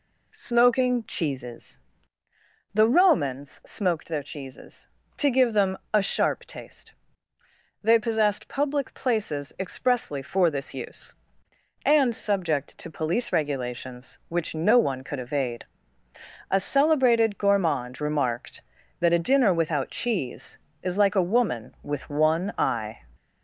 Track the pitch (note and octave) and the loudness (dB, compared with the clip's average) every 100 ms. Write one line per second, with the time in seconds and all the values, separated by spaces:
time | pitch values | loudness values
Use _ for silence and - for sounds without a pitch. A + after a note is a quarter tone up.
0 | _ _ _ - - A#3+ B3 A#3+ B3+ B3 | _ _ _ -4 0 4 4 4 0 0
1 | - - D#3 C3 B2 A#2 - - _ _ | -4 -2 -2 -2 -8 -8 -8 -10 _ _
2 | _ _ _ _ _ _ _ G#3+ A3+ C#4+ | _ _ _ _ _ _ _ 2 4 6
3 | F#4+ G#3+ C#3 C3 - - - - G3 D#3+ | 4 4 0 -4 -10 -10 -6 -2 0 -2
4 | - D#3 C#3 D3 C3 B2 G#2 - - _ | -4 -6 -4 -10 -10 -12 -8 -8 -8 _
5 | _ - C#4+ B3 A#3+ G#3+ F#3+ F#3 _ G#3 | _ -2 0 4 2 2 0 -2 _ 0
6 | F#3+ - E3+ C3 - C3+ A#2 - - _ | 0 0 0 0 -8 -12 -12 -14 -16 _
7 | _ _ _ _ _ _ _ _ G#3+ A3+ | _ _ _ _ _ _ _ _ 2 4
8 | A3+ A3 G#3+ G3+ - - C#4+ D4 C4+ - | 4 2 2 2 -6 -2 0 0 -4 -4
9 | C4 A3 - C#3+ C#3+ - F#3 - B3+ B3 | 0 0 0 -4 -4 -6 -4 0 2 2
10 | - C#3+ C3 G3 F3 C#3+ - C3+ - - | 0 -6 -2 2 2 2 -4 -6 -6 -8
11 | - - _ _ _ _ _ _ - D4+ | -10 -14 _ _ _ _ _ _ 2 4
12 | B3+ G#3+ - G3 E3 C#3+ - - E3 - | 4 0 0 -2 0 -2 -2 -12 -12 -4
13 | D#3+ G#3 - E3+ D3 C3+ B2 A#2+ C3 B2 | 0 0 2 0 0 -2 -4 -6 -10 -6
14 | - - _ E3+ - D#3 F3 B3 D#3 C3 | -8 -8 _ -4 -4 -2 2 4 2 -4
15 | C3 C3+ B2 C#3+ B2+ A#2 - _ _ _ | -6 -8 -2 -2 -2 -6 -12 _ _ _
16 | _ - - - - G3 - C#4 D#4 D4+ | _ -20 -20 -20 -2 0 2 2 4 4
17 | B3+ A3+ A3 - G3+ G3+ F3 C#3 B2 B2+ | 4 4 2 2 2 2 2 0 -4 -4
18 | D3+ D3+ B2+ A#2+ - - _ _ _ _ | -2 0 0 -2 -8 -16 _ _ _ _
19 | E3 E3+ E3+ C4+ A#3 E3+ D#3 D3+ B2+ - | 2 2 2 4 4 2 0 0 -2 -4
20 | B3 G#3 B2+ - - - _ _ F3+ F#3 | -2 -2 -4 -4 -6 -6 _ _ -4 0
21 | G3+ F#3+ F3 A3+ G#3 A#2 A#2 _ C#3+ C#3+ | 2 2 2 0 0 -4 -8 _ -6 -6
22 | - D3 D#3 D#3+ F#3+ - C#3 A#2 G#2+ A2+ | -4 2 2 2 -2 -2 0 0 -6 -10
23 | - - _ _ | -20 -20 _ _